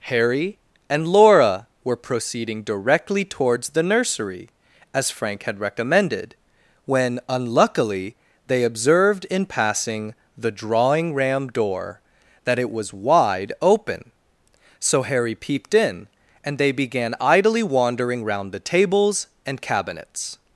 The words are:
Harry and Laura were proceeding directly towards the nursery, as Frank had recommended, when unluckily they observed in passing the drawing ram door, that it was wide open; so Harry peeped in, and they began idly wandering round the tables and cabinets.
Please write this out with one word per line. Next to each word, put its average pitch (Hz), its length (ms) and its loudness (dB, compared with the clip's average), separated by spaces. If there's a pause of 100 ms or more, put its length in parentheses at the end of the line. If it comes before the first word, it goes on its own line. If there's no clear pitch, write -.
Harry 131 520 0 (320)
and 156 180 -2
Laura 170 600 6 (160)
were 123 140 -2
proceeding 113 640 -6
directly 135 600 0
towards 123 460 -2
the 160 140 0
nursery, 170 680 -4 (440)
as 135 180 -2
Frank 104 320 -6
had 104 160 -6
recommended, 117 760 -2 (500)
when 127 340 0 (100)
unluckily 120 880 0 (320)
they 127 160 0
observed 170 600 2
in 190 200 -2
passing 110 720 -4 (200)
the 113 160 -4
drawing 120 640 0
ram 135 360 -2
door, 92 520 -6 (440)
that 123 140 0
it 120 120 -2
was 110 200 -6
wide 104 680 0
open; 180 500 0 (680)
so 135 240 0
Harry 117 320 -2
peeped - 400 -6
in, 101 320 0 (360)
and 143 140 -6
they 143 140 2
began 123 500 -4
idly 196 400 4
wandering 123 640 0
round 101 280 -4
the 98 80 -10
tables 202 680 2 (180)
and 135 160 -8
cabinets. 92 800 -6 (160)